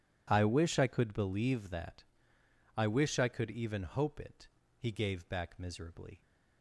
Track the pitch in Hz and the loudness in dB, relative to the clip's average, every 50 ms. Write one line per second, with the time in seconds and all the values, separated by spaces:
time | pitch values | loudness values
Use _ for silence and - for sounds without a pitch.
0 | _ _ _ _ _ - 104 104 107 107 113 143 170 165 - - 139 123 - - | _ _ _ _ _ 4 4 6 6 6 6 4 2 4 4 2 2 2 4 0
1 | 123 110 101 113 101 95 95 101 117 131 131 117 101 90 87 85 85 82 - - | 0 0 0 -2 -2 -2 0 0 0 0 0 -2 -4 -6 -6 -6 -6 -8 -14 -18
2 | - _ _ _ _ _ _ _ _ _ _ _ _ _ _ - 110 107 107 131 | -20 _ _ _ _ _ _ _ _ _ _ _ _ _ _ 0 0 2 4 2
3 | 151 143 - - 127 120 - - 120 113 110 120 117 110 107 101 95 80 - 131 | 2 2 2 0 0 0 0 -2 -4 -4 -2 -6 -4 -2 -2 -4 -4 -4 -2 -2
4 | 147 147 - - - - - _ - - _ _ _ _ _ _ - 117 101 - | -2 -2 -2 -10 -14 -14 -14 _ -20 -20 _ _ _ _ _ _ -6 -6 -2 0
5 | 107 98 95 90 87 _ 98 90 87 - - - 90 90 85 - 82 82 - - | 0 0 -2 -4 -6 _ -4 -4 -4 -6 -8 -10 -8 -8 -8 -8 -12 -14 -14 -14
6 | 92 90 90 - _ _ _ _ _ _ _ _ | -16 -16 -16 -18 _ _ _ _ _ _ _ _